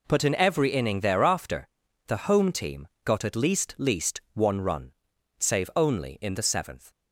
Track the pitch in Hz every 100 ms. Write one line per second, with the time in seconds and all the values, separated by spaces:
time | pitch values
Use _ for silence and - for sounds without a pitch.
0 | - 151 147 147 190 156 139 139 117 98
1 | 101 95 151 185 - 76 - _ _ _
2 | - 110 - 208 190 - 80 69 76 _
3 | - 107 104 113 147 196 - - 135 90
4 | - - _ 107 104 98 95 76 64 _
5 | _ _ _ _ - 104 90 - 156 107
6 | 67 69 104 98 - 98 76 65 - _
7 | _